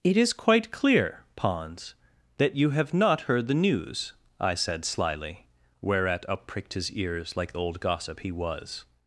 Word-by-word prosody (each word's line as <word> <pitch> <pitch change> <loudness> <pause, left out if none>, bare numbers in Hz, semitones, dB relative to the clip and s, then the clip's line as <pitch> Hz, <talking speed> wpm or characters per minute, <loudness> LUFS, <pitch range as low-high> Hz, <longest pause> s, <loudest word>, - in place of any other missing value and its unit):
"It 185 +3 +4
is 240 +1 +6
quite 225 0 +4
clear, 275 -6 +3
Pons, 85 -2 -4 0.4
that - - +3
you 145 +1 +4
have 155 0 0
not 175 -5 +3
heard 120 -2 +2
the 135 - +1
news," 180 +7 0 0.3
I - - +1
said - - -1
slyly. 75 -3 -3 0.3
Whereat 95 -1 0
up - - -5
pricked - - -8
his 90 -3 -3
ears 85 -5 -5
like 90 -1 -4
old 85 0 -4
gossip 85 -2 -3
he 95 - -6
was. 85 -1 -6
95 Hz, 165 wpm, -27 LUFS, -, 0.4 s, is